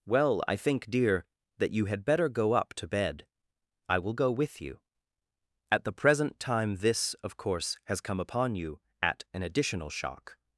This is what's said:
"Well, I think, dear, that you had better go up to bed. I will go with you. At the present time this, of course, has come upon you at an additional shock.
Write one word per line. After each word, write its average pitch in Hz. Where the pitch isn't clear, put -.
"Well, 123
I 98
think, 131
dear, 107
that 101
you 107
had 101
better 160
go 113
up -
to -
bed. 85
I 92
will 98
go 127
with 135
you. 67
At 107
the 104
present 147
time 110
this, 110
of 101
course, -
has 98
come 98
upon 120
you 80
at 85
an 92
additional 82
shock. -